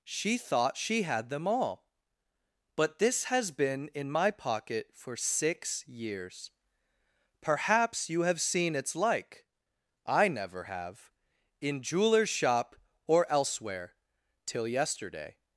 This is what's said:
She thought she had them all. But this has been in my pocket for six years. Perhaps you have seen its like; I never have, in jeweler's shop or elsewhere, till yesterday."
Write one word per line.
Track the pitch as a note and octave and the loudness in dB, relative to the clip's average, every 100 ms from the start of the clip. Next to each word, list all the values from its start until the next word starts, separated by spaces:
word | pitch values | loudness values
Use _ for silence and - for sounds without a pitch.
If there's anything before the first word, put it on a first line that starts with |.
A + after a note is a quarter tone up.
She | - - G3+ A#3 | -8 -4 -2 -2
thought | - B2+ B2+ - | 0 2 2 0
she | - A3+ | -2 0
had | E3+ A#2 A#2 | 0 -2 -2
them | C#3+ F3+ | -4 -2
all. | A#3+ C#3+ F#2 _ _ _ _ _ _ _ _ _ | 0 -2 -4 _ _ _ _ _ _ _ _ _
But | - D#3 - | 0 0 4
this | A3+ B3 | 2 2
has | - B3+ G#3 | 0 0 0
been | C#3+ C#3 C3+ D3 | 0 0 0 -6
in | C#3+ C#3 | -6 -2
my | D#3 G3 | 2 2
pocket | G#3 C3+ A2 - A2+ - | 0 -2 -2 -2 -4 -4
for | - - A#2+ | -16 -12 -6
six | - - D#3 F3 - - - | -2 0 0 0 -6 -8 -10
years. | A#2+ A2+ G2 F#2 - - _ _ _ _ _ _ _ _ _ | -8 -6 -6 -8 -12 -18 _ _ _ _ _ _ _ _ _
Perhaps | - D3 - A3 A#3 - - | -2 0 4 4 4 -2 -4
you | E3 | 0
have | E3+ E3+ | 2 0
seen | - F3+ E3+ C#3+ | 0 0 0 0
its | C3 D#3+ | -4 0
like; | G#3+ D#3+ - - _ _ _ _ _ _ - | 0 0 -4 -20 _ _ _ _ _ _ 0
I | C#3+ G3+ | 4 4
never | B2 F#2+ F2+ | 2 -6 -8
have, | F2+ F#2 F2 G2+ - _ _ _ _ _ | -8 -8 -8 -12 -20 _ _ _ _ _
in | C#3+ C#3+ | -4 -4
jeweler's | B2 E3 A3 A3 G#3+ | -2 2 6 6 4
shop | - C#3+ A#2+ - - _ _ - | 2 2 2 0 -12 _ _ 4
or | E3 E3+ | 4 6
elsewhere, | D3 C#3 - G#2+ F#2 F2+ _ _ _ _ _ - | 2 2 -2 -6 -6 -10 _ _ _ _ _ -6
till | B2 A#2 | -4 0
yesterday." | B2 D#3 - F#2+ D#2+ D2+ _ _ | 0 0 -2 -8 -10 -12 _ _